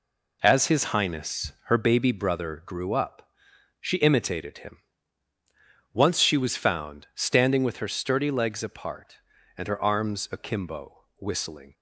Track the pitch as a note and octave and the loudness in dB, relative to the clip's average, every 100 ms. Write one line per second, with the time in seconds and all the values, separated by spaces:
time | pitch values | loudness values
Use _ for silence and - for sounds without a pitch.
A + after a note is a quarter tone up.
0 | _ _ _ _ G#2 C3 - D#3 - G#2+ | _ _ _ _ 4 6 4 0 2 0
1 | F#2+ D#2+ - - - - - A#2 A2 A#2+ | 0 -4 -8 -8 -10 -12 0 2 4 4
2 | B2+ G2+ G2 E2+ E2 D2+ - F2+ F#2 B2 | 2 0 -2 -2 -4 -8 -8 -6 -2 -2
3 | F#2 - _ _ _ _ _ _ - F3+ | -4 -8 _ _ _ _ _ _ -6 2
4 | D3+ C3 - E2+ D2 - - - _ _ | 4 4 0 -6 -8 -14 -18 -18 _ _
5 | _ _ _ _ _ _ _ _ _ G#2 | _ _ _ _ _ _ _ _ _ 4
6 | D3+ F3 - D3 B2+ - A2+ E2+ D2+ D2 | 4 6 2 2 -2 0 0 0 -6 -12
7 | - - - B2 B2+ C3+ B2+ - G#2 - | -18 -8 2 4 4 4 0 -4 -6 -6
8 | - C3+ D3 C3 A2+ G#2+ G#2+ - E2 D2 | -2 0 0 0 -2 -4 -8 -8 -10 -10
9 | - - _ _ _ - F#2 G2+ G2+ G#2 | -16 -20 _ _ _ -10 -4 0 2 2
10 | G#2+ G2+ - - - G#2+ F2 D#2 C2+ _ | -2 -4 -8 -10 -6 -6 -4 -10 -12 _
11 | _ _ G2 F#2 - D2+ C#2 _ | _ _ -6 -6 -8 -12 -20 _